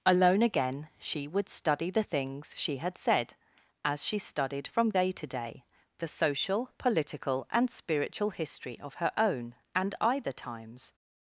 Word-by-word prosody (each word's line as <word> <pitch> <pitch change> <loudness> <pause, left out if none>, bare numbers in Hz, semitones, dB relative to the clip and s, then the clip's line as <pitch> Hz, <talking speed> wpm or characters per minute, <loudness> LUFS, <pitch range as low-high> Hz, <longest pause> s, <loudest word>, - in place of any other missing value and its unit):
Alone 185 +2 +7
again 145 - +1
she 145 -2 -3
would 195 +5 -1
study 165 +2 0
the 220 +2 +3
things 140 -5 -4
she 140 -3 0
had 180 +6 -3
said 120 - +2 0.5
as 145 0 +1
she 210 - +2
studied 140 -6 -2
from 230 -1 +2
day 185 -2 +3
to 160 - -7
day 120 -2 -6 0.3
the 165 - -4
social, 190 - +1
political 150 - 0
and 240 +1 +3
spiritual 165 +4 -1
history 150 - -4
of 145 -1 -11
her 170 - +1
own 125 - +1 0.2
and 190 +2 +1
either 245 - +2
times. 120 +1 -9
155 Hz, 155 wpm, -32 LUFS, 135-195 Hz, 0.5 s, Alone